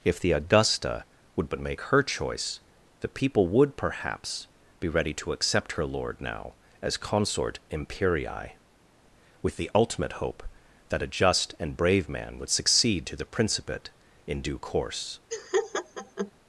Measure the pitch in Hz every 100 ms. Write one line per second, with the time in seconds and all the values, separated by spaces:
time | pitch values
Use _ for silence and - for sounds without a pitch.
0 | 98 - 90 76 78 107 110 - 65 57
1 | - _ _ - 71 69 71 71 - 139
2 | 135 - 65 58 - - _ _ _ _
3 | - - 131 110 87 110 143 - 85 -
4 | - 50 - - - _ - _ 85 80
5 | 80 76 - 71 - 107 - - 73 67
6 | 62 55 62 55 - - _ - - -
7 | - 104 104 - 62 - _ 80 - -
8 | 95 82 58 - - - _ _ _ _
9 | _ _ _ _ 92 - 85 101 117 -
10 | 64 - 65 - - - - - _ 82
11 | 71 - 95 87 - - 80 67 85 98
12 | 82 65 57 60 67 - - - 120 90
13 | - 73 - - 110 - - - - _
14 | _ - - 73 71 69 - 82 62 -
15 | - - _ 453 - 392 453 302 - -
16 | 208 - 202 _